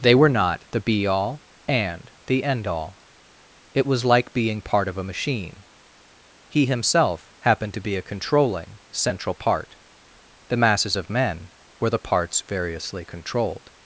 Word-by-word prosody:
They 120 -1 +9
were 150 +4 +9
not 90 - +1
the 115 - -1
be 105 -1 +1
all 100 +9 -1 0.3
and 100 - -1
the 130 0 +1
end 130 -7 -1
all. 80 -5 -5 0.7
It 135 -1 +3
was 130 -3 +1
like 120 -1 +4
being 110 -3 0
part 100 0 +1
of 95 0 -6
a 95 - -4
machine. 95 - -5 0.9
He 145 -2 +4
himself 125 -5 +2
happened 105 -2 +2
to 110 - -6
be 100 0 -3
a 95 - -3
controlling, 100 - 0
central - - -1
part, - - -2 0.7
the 125 - +1
masses 105 -3 +4
of 90 -4 -6
men 95 -8 -2 0.3
were - - +1
the - - +1
parts - - +1
variously 90 -1 -5
controlled. 85 0 -5
105 Hz, 155 wpm, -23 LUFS, 95-125 Hz, 0.9 s, They